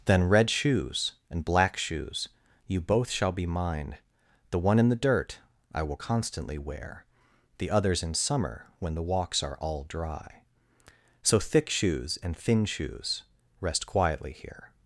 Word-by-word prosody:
Then 95 -3 +6
red 105 +5 +6
shoes 140 0 +1 0.2
and 85 -3 -5
black 90 +2 +4
shoes, - - -4 0.4
you 95 -1 -1
both 120 +9 +2
shall 95 -5 +1
be 90 -1 -4
mine, 85 -4 -4 0.5
The 90 - +1
one 100 +5 +5
in 120 +1 +7
the 125 - +3
dirt 130 +2 +1 0.3
I 80 - -2
will 75 -1 -5
constantly 110 -8 -3
wear, 75 0 -11 0.5
The - - -5
others 95 -4 +3
in 80 -1 -5
summer, 80 - 0
when 80 -2 -5
the 85 - -4
walks 90 0 0
are - - -6
all 80 -3 -5
dry: 80 -1 -9 0.8
So - - +7
thick - - +2
shoes 80 - 0
and 85 -3 -5
thin 110 +1 +3
shoes 100 - -4 0.4
rest - - -1
quietly - - 0
here. - - -17
90 Hz, 160 wpm, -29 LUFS, 80-105 Hz, 0.8 s, in